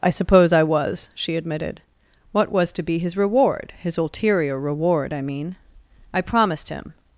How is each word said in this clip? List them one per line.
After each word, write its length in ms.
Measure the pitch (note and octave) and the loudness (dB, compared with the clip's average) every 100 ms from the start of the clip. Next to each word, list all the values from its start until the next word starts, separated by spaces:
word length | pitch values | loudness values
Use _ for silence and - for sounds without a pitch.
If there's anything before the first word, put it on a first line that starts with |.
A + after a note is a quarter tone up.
"I 60 | F3 | 0
suppose 420 | - F3+ F#3+ F3 | 0 4 6 8
I 120 | E3 | 4
was," 480 | D#3+ D3+ C#3+ F3 - | 4 2 0 -6 -12
she 220 | - - | -10 -6
admitted. 440 | E3 E3 D3+ D#3 - _ _ _ _ _ | -4 -4 -6 -6 -10 _ _ _ _ _
"What 200 | G3+ - | -2 0
was 220 | G3 F3 | 0 0
to 80 | - | -2
be 160 | D#3+ E3 | -4 -2
his 180 | F3 | -2
reward 580 | F#3 G3+ A#3+ A#3+ - - - | -2 2 4 2 0 -10 -8
his 220 | F3 E3+ | -6 -2
ulterior 600 | D#3+ - G#3+ G3 C#3+ C3+ | -4 0 0 2 0 -2
reward, 540 | C#3+ D3 E3+ E3 C3+ | -4 0 2 2 0
I 80 | D3 | -4
mean?" 360 | C#3 C#3 D#3+ F#3 _ - _ - - | -6 -6 -8 -10 _ -20 _ -20 -6
"I 100 | F#3 | -6
promised 480 | - A#3 G#3+ D#3 - | 0 2 2 0 -6
him 260 | C#3 - - _ | -10 -12 -20 _